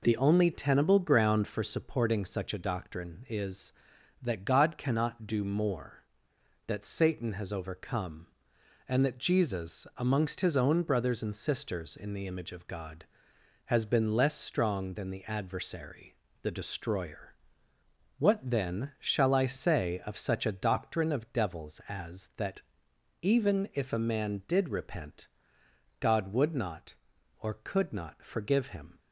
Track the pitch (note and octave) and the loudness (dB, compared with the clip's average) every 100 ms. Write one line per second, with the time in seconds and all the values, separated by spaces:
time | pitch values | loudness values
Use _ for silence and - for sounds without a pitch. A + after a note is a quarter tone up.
0 | - A2+ C#3 F3 F3 - C#3+ C#3 D#3+ G3 | 4 4 6 6 4 2 2 4 6 4
1 | F3 B2 G#2+ G#2+ G2+ - G#2+ - - C3 | 6 6 6 4 2 -2 -2 -4 -4 0
2 | A#2 A2 F#2+ G#2 F#2+ G2 F#2+ F2+ - F2+ | 2 2 0 -4 -4 -4 -2 -4 -6 -8
3 | F2 E2+ B2 A2 G2 F#2+ - _ _ - | -8 -10 -6 -4 -4 -6 -8 _ _ -20
4 | _ _ A#2+ G#2+ G2 C3 D#3+ E3 - A2+ | _ _ -6 -4 2 4 4 0 -2 0
5 | A#2 - G#2 A2 G2+ G#2 G#2+ F2 - - | -2 -4 -4 -2 0 0 0 -2 -8 -18
6 | _ _ _ _ _ _ - G#2 - - | _ _ _ _ _ _ -6 -4 -4 2
7 | D#3+ - A#2 G2 F#2+ G2+ F2+ F2+ - A#2+ | 2 2 -4 -4 -4 -4 -6 -10 -4 -4
8 | F#2 D#2 E2+ _ _ _ _ _ - C3 | -4 -10 -16 _ _ _ _ _ -2 2
9 | C3+ B2+ - F#3 D#3 F#2 E2+ - - - | 2 0 2 4 2 0 -4 -6 -8 -2
10 | B2 C#3 D#3 - F3+ C#3 B2+ E3+ D#3+ B2+ | 2 4 2 2 2 4 4 2 2 0
11 | B2 A#2 A2 G#2 - C3+ - F2 E2 - | 2 0 -2 -2 -2 -2 -4 -6 -4 -6
12 | G#2 G2+ F#2+ F#2 F2 F2 - F2 D#2+ D#2+ | -6 -6 -4 -6 -8 -12 -10 -10 -8 -12
13 | - _ _ _ _ _ - A#2+ G#2+ A#2 | -20 _ _ _ _ _ -2 0 2 2
14 | A2 A2 C#3+ - - - A2 G2 F#2+ F#2 | 4 4 2 2 -4 0 0 0 -4 -6
15 | F#2+ F#2+ - G#2+ F#2 F#2 - E2+ C#2+ - | -6 -8 -6 -6 -4 -6 -4 -8 -12 -16
16 | - _ _ _ G#2+ F2+ - - - G2+ | -20 _ _ _ -4 -4 -6 -4 0 0
17 | E2 C2 - _ _ _ _ _ _ _ | -2 -8 -20 _ _ _ _ _ _ _
18 | _ _ D3+ A3 B2+ A#2 F2+ F#2 C#3 _ | _ _ 4 4 0 0 0 -2 -4 _
19 | - - C3+ C3+ C3 - F3 C#3+ F2+ F2+ | -2 2 4 4 2 0 2 2 2 -2
20 | - - - A#2+ A2+ F#2+ A2+ A2+ - E3 | -6 -4 -2 0 0 0 0 0 -2 -2
21 | D#3+ C#3 - B2 G#2 E2+ D#2 - - G2+ | 0 -2 -2 0 0 -2 -10 -12 -8 -8
22 | E2+ F#2 - - G2+ - _ _ _ _ | -6 -8 -10 -4 -4 -4 _ _ _ _
23 | _ _ F3+ A#3 G3+ G3 G3 - C3 A2+ | _ _ 2 4 4 2 0 -4 -2 0
24 | A2+ A2 G#2+ G2+ - F3+ F3 G2 - G2+ | 0 0 0 -2 0 0 0 -4 -4 -8
25 | D2+ - - _ _ _ _ _ _ _ | -8 -14 -20 _ _ _ _ _ _ _
26 | A#2 A2+ F#2+ A2 D3+ D#3 F#2 D#2+ - - | 2 2 2 0 0 0 -4 -6 -14 -20
27 | _ _ _ _ A2 - - F#3+ E3+ G2+ | _ _ _ _ -6 -6 -2 0 0 -4
28 | D#2+ - - - G#2 C#3 B2+ D#2+ D2+ - | -6 -12 -8 -6 2 2 2 -10 -14 -20
29 | _ | _